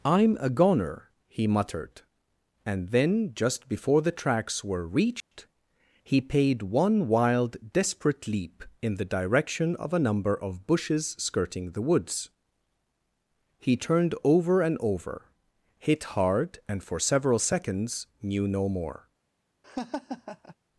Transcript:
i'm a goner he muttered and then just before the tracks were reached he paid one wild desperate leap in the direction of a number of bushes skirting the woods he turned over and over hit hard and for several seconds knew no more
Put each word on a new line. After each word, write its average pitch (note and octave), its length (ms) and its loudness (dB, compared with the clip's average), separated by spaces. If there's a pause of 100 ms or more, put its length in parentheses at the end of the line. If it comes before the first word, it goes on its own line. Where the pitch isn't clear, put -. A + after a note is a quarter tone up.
i'm G#3 380 6
a C3+ 80 0
goner C3 640 2 (160)
he - 180 -2
muttered G#2 560 -2 (640)
and F#2+ 240 -4
then D3+ 460 0
just - 340 -2
before C3+ 320 2
the E3 100 0
tracks - 520 -4
were F2+ 240 -4
reached G#3 580 -2 (560)
he C3+ 200 2
paid C3+ 420 0
one D#3+ 460 2
wild A#2+ 480 4 (160)
desperate - 540 0
leap G2+ 360 -4 (160)
in A2 140 -2
the F#2+ 100 -4
direction A#2+ 760 0
of D#3+ 140 -6
a F3 80 0
number G#2 400 2
of F#2 280 -8
bushes - 500 -2
skirting F2+ 540 -4
the G2+ 100 -6
woods C3+ 480 -2 (1300)
he B2 200 0
turned E3+ 440 0
over F3 380 4
and E3 200 0
over - 500 -4 (480)
hit D3+ 260 0
hard G2+ 640 0
and G2 160 -6
for E2 160 -6
several C3+ 380 2
seconds A2 680 -2 (140)
knew G2+ 260 0
no G2 220 0
more F2 400 -6 (1700)